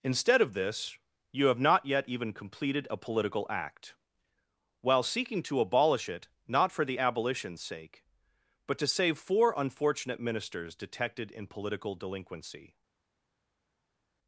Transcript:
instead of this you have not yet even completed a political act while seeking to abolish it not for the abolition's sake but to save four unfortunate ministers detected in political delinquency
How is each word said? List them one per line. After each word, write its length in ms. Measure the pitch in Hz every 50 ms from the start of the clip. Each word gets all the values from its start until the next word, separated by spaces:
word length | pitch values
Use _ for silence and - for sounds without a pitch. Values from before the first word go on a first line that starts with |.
| -
instead 380 | 131 127 - - 233 247 262
of 120 | 214 131 90
this 440 | 95 92 98 113 - - - - - _ _ _ _ _ _
you 140 | - 131 139
have 140 | 135 123 120
not 260 | 131 147 175 185 -
yet 220 | 139 135 139 135 123
even 240 | 123 117 120 110 101
completed 540 | - 107 98 - - 151 139 135 147 139 -
a 80 | 113
political 480 | 95 - - 113 113 104 101 - 107 101 -
act 460 | 107 92 78 73 _ - - - - _ _ _ _ _ _ _ _ _ _ _ _ _ _ _ _ _
while 220 | - 127 131 127 120
seeking 400 | - - 233 254 - 226 185 -
to 160 | - 143 131
abolish 500 | 113 92 120 127 147 160 139 113 - -
it 180 | 87 87 - _ _ _ _
not 240 | - 120 139 180 185
for 120 | - - 151
the 160 | 123 131
abolition's 640 | 127 131 123 117 120 113 123 131 - - 95 87 82
sake 440 | - - 92 82 80 - - - _ _ _ _ _ _ _ _ _ _ _ _ _
but 140 | - 139 -
to 80 | 147
save 320 | 135 - - 185 170 151 -
four 340 | - - 185 220 233 233 -
unfortunate 640 | 139 139 135 - - 147 147 147 - - 131 120 -
ministers 540 | 120 120 113 107 - - - 90 85 82 -
detected 560 | - 104 - - - 120 117 _ - 117 101
in 160 | - 110 104
political 480 | - - 107 101 104 104 98 - 107 98
delinquency 800 | 87 98 95 98 95 92 _ 90 80 - - - 73 - - _ _ _ _ _ _ _ _ _ _ _ _ _ _ _ _ _ _ _ _ _ _ _ _ _ _ _ _ _ _ _